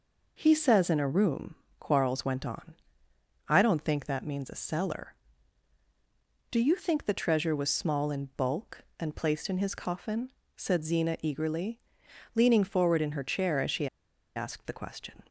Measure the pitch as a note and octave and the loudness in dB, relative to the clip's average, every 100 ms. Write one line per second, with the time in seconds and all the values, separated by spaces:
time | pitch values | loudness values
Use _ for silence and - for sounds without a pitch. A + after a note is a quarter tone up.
0 | _ _ _ _ D#4 D#4 - G#3+ F3 D#3 | _ _ _ _ 4 4 6 4 4 2
1 | C#3 D#3+ G#3 C#3 - - _ _ - C#3+ | 2 2 2 0 -8 -14 _ _ 0 2
2 | C3 C3 C3+ C3 B2+ - - - _ _ | 2 0 -2 -4 -4 -8 -12 -20 _ _
3 | _ _ _ _ - D#3 A3+ D#3 - D3 | _ _ _ _ 2 4 4 2 0 -2
4 | - C3+ D3 C#3+ C3+ - - D#3 F#3+ - | -2 -4 -4 -6 -6 -8 -4 -4 -4 -6
5 | - _ _ _ _ _ _ _ _ _ | -10 _ _ _ _ _ _ _ _ _
6 | _ _ _ _ _ A#3 B3 F#4+ - D4+ | _ _ _ _ _ 0 2 0 0 0
7 | - G3 - D#3 D#3+ D3+ C#3+ - E3 D3 | -2 -2 0 0 2 0 0 -2 0 0
8 | D3 C#3+ C#3 - B2+ D#3 - - _ - | 0 -2 -6 -2 0 0 -6 -20 _ -8
9 | D#3 - D#3+ D3+ - F#3 G3 - - F3 | -6 -2 -2 -2 -2 -2 -2 -4 -6 -6
10 | - A3 B3+ _ _ - - F3 D#3 E3 | -4 -6 -6 _ _ -10 0 0 2 0
11 | E3 D#3+ D#3 C#3+ D#3 D#3+ G3 A#3 _ _ | 0 0 -4 -2 -2 -2 -6 -8 _ _
12 | _ - - A3+ A#3+ A3+ G3 F#3 F3 E3 | _ -20 -6 2 6 6 4 2 4 2
13 | D3+ D3 C#3 - F#3 C#3+ C#3+ - C#3+ _ | 0 -4 -4 -2 0 0 -2 -2 -4 _
14 | _ _ _ A#2 A2+ - - - - - | _ _ _ -8 -8 -8 -12 -10 -10 -12
15 | - - - | -16 -18 -20